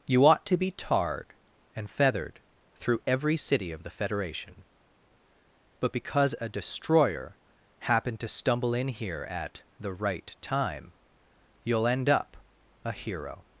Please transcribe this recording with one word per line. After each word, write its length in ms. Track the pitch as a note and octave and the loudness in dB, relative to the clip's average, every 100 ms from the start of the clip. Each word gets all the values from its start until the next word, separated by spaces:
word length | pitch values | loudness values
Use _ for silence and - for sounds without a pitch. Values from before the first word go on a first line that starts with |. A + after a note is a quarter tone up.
| - | 4
You 180 | B2+ | 6
ought 200 | C#3 D#3+ - | 8 6 2
to 100 | F3 | 0
be 140 | F#3 | 0
tarred 640 | - - A2 E2+ C#2+ - - _ _ _ | -4 0 0 2 -4 -8 -20 _ _ _
and 140 | - G#2 | -10 -10
feathered 520 | - C#3 G#2 D#2 - _ _ _ | 2 2 2 -8 -12 _ _ _
through 260 | _ - A#2 | _ 0 0
every 320 | - C3 D3+ D#3+ | 0 0 0 0
city 340 | - C3+ F2+ | 0 0 -2
of 120 | D#2+ | -8
the 60 | E2+ | -10
Federation, 760 | - G2+ G2+ F2+ D2+ - - - _ _ _ _ _ _ _ _ _ _ _ | -6 -4 -2 -4 -6 -12 -18 -20 _ _ _ _ _ _ _ _ _ _ _
but 140 | B2+ | -2
because 420 | B2 - C#3+ C#3 B2+ | -2 -2 2 2 0
a 80 | A2+ | -6
destroyer 880 | G2+ - - - D#3+ B2 D2 C2 - _ _ _ _ | -6 -4 -6 4 4 4 0 -10 -16 _ _ _ _
happened 400 | - A#2 - A2+ | 0 0 0 -6
to 80 | A2+ | -2
stumble 460 | - - A#2+ A#2+ | 0 2 2 0
in 140 | A#2+ C3 | -2 -4
here 360 | A2+ G#2 D#2 | -6 -6 -6
at 400 | D2 F2 D#2 - _ _ | -6 -6 -6 -10 _ _
the 140 | G2+ | -10
right 420 | F#2 G#2 F2 - - | -2 -2 -2 -10 -14
time 520 | - C#3 A#2 D2 - _ _ _ _ _ _ _ | -4 -2 -2 -6 -14 _ _ _ _ _ _ _
you'll 240 | A#2+ A2+ A#2 | -2 0 2
end 220 | B2+ C3 | 2 2
up 280 | C#3 - - _ _ _ _ | 2 0 -16 _ _ _ _
a 80 | A#2 | -10
hero." 540 | A2 - F2 C#2+ D2+ - _ | -8 -8 -8 -8 -12 -18 _